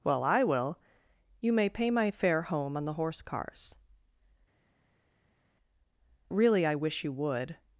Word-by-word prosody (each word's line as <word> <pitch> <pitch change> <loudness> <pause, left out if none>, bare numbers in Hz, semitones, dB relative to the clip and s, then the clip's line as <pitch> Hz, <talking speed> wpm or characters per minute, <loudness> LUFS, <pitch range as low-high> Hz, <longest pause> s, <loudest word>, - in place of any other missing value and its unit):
"Well, - - +1
I - - +5
will. - - 0 0.6
You 235 0 +2
may 215 -3 +4
pay 235 +3 -1
my 225 -3 +3
fare 180 -5 +2
home 145 -4 -3
on 145 0 -3
the 155 +1 -5
horse 160 -1 -3
cars." - - -7 2.6
"Really 210 -3 +5
I 150 -1 +2
wish 155 +3 -2
you 145 - -3
would." 140 +2 -3
160 Hz, 140 wpm, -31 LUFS, 150-210 Hz, 2.6 s, I